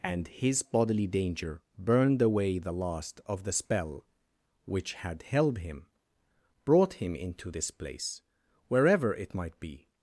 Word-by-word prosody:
And 85 -2 -3
his 130 +7 +1
bodily 110 -3 +2
danger 90 -4 -3 0.2
burned 125 +6 +4
away 100 -5 +3
the 85 -1 -6
last 85 -3 -6
of 100 -2 -5
the 95 - -5
spell 90 -6 -2 0.6
which 95 -1 -4
had 85 -3 -9
held 145 -4 +2
him, 80 -5 -11 0.8
brought 180 +6 +6
him 85 -2 -5
into 90 +1 -9
this - - -3
place, - - -7 0.5
wherever 155 +11 +5
it 100 -3 -10
might 85 -4 -7
be. 75 -6 -14
95 Hz, 145 wpm, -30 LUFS, 85-120 Hz, 0.8 s, brought